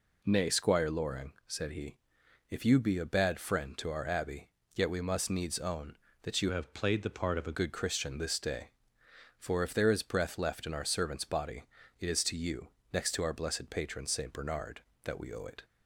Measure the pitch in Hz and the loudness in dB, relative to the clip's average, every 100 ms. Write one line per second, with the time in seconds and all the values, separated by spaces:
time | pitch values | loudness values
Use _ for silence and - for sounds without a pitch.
0 | _ _ - 101 82 - - 87 78 80 | _ _ 4 4 4 2 4 4 4 0
1 | 76 67 69 - _ - 78 78 71 - | -2 -4 -8 -14 _ -6 -6 -6 -8 -12
2 | _ _ _ _ _ - 113 135 113 90 | _ _ _ _ _ 0 6 6 6 0
3 | 80 95 92 85 - 92 69 65 82 78 | 2 4 4 2 0 -2 -2 -6 -4 -2
4 | 76 87 71 71 - _ _ - 90 87 | 0 0 -2 -8 -12 _ _ 0 0 0
5 | 90 95 - 92 87 - 90 82 73 - | 0 0 0 0 0 -2 -2 -4 -8 -16
6 | _ _ - - 95 90 76 - 101 107 | _ _ -4 0 0 0 -4 -2 0 2
7 | 101 - 92 85 85 78 85 - 90 - | -2 -2 0 0 -2 -2 -2 0 -2 -2
8 | 71 67 80 - 78 62 60 _ _ _ | -4 -4 -2 -2 -2 -4 -8 _ _ _
9 | - - - _ - 90 87 - 110 101 | -20 -20 -20 _ -2 0 2 4 6 4
10 | - 92 85 - 85 - - 78 69 - | 2 0 0 0 -2 -2 -6 -4 -2 0
11 | 82 71 - 78 73 62 - - - _ | 0 -2 -2 -2 -2 -10 -14 -20 -20 _
12 | 87 82 - 85 85 69 85 _ _ 90 | -2 0 0 0 -2 -2 -8 _ _ -2
13 | - - 82 76 80 - - - 76 - | 0 0 -2 0 -2 -4 -4 -6 -4 -6
14 | 76 - 69 71 71 78 - - _ _ | -4 -4 -4 -6 -4 -4 -6 -12 _ _
15 | - - 62 57 - - - _ | -8 -6 -8 -8 -10 -12 -20 _